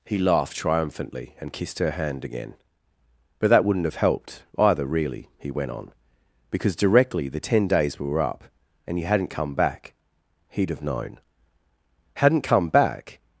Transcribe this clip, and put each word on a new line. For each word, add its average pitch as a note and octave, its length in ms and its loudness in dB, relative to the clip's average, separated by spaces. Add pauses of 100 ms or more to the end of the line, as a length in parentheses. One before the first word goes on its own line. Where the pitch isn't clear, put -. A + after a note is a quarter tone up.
He G#2 120 -2
laughed F2 400 2
triumphantly D2+ 800 -4
and C#2+ 140 -10
kissed - 260 -10
her E2 120 0
hand D2 340 -6
again. A#1 300 -10 (840)
"But G#2 100 2
that G#2+ 140 6
wouldn't F#2+ 220 2
have D#2 100 -2
helped, - 480 0 (140)
either, F2+ 280 4
really," C#2 520 -4
he C#2 140 -8
went C2+ 200 -6
on, G#1+ 220 -12 (560)
"because F#2+ 260 -2
directly G2 540 2
the C#2+ 100 -6
ten G#2+ 280 0
days D#2+ 320 0
were D2 220 -2
up - 220 -4 (420)
and F2 140 -4
you E2+ 60 -4
hadn't F#2+ 240 0
come D2 260 -6
back C#2+ 380 -2 (560)
he'd F#2+ 200 -2
have D2+ 120 -8
known" B1 380 -6 (960)
"Hadn't D3 260 4
come F#2 280 2
back?" - 520 0 (180)